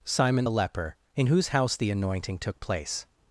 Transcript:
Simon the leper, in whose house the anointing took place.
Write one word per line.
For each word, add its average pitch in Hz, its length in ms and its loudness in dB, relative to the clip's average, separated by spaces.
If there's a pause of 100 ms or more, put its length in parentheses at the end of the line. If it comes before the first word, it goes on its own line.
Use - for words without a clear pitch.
Simon 127 420 2
the 127 100 0
leper, 87 460 -2 (180)
in 131 120 2
whose 175 220 4
house 131 280 0
the 107 140 0
anointing 95 480 -2
took - 220 -6
place. - 460 -6 (240)